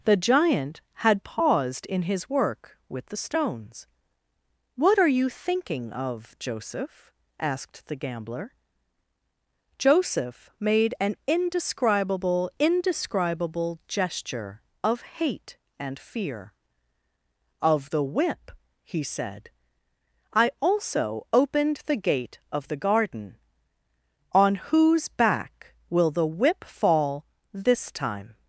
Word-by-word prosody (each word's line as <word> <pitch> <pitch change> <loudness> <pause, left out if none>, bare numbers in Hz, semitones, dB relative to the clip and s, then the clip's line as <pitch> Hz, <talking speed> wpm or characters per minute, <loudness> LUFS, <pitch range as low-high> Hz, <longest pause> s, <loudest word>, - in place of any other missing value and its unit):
The 210 -1 +6
giant 240 - +3
had 215 -3 +3
paused 145 - +1
in 185 -2 -2
his 190 +1 -3
work 275 0 -2
with - - -9
the - - -6
stones. 120 - -4 0.9
"What 370 - +5
are 345 -7 +6
you 260 0 +2
thinking 245 - -4
of, 120 -3 -7
Joseph?" 110 -4 -8 0.3
asked 140 -4 -5
the 150 - -6
gambler. 130 - -8 1.2
Joseph 270 - +2
made 220 +2 +3
an 200 +2 0
indescribable 205 - +1
indescribable 175 - 0
gesture 120 - -4 0.2
of 230 +3 +1 0.2
hate 310 - -4 0.2
and 135 -1 -6
fear. 130 - -7 1.1
"Of 150 -3 +2
the 155 -2 +1
whip!" 225 - -2 0.3
he 165 -5 -4
said. 100 -6 -7 0.8
"I 230 +3 +5
also 410 - 0
opened 295 +3 +3
the 295 -8 -1
gate 130 -8 -1
of 145 -1 -4
the 150 -2 -6
Garden. 195 - 0 1.0
On 200 +1 +6
whose 320 +5 +4
back - - 0
will 175 -2 +3
the 165 +1 +1
whip 245 - +1
fall 150 -2 +1 0.3
this 230 +5 +1
time?" 110 -5 -6
190 Hz, 105 wpm, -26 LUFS, -, 1.2 s, The